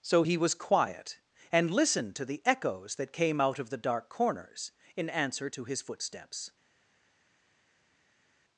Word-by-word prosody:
So 170 -2 +5
he 170 +1 +3
was 170 0 +3
quiet, - - +1 0.3
and 170 -1 +5
listened 200 - +3
to 135 - -4
the 140 +3 -7
echoes 105 - +1
that 140 - -5
came 160 -3 +2
out 135 0 +3
of 135 -5 -7
the 135 - -4
dark 120 -1 -2
corners 235 0 -2 0.2
in 175 -3 -3
answer 140 -4 -1
to 130 -2 -8
his 135 0 -3
footsteps. - - -7
150 Hz, 145 wpm, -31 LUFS, 135-170 Hz, 0.3 s, So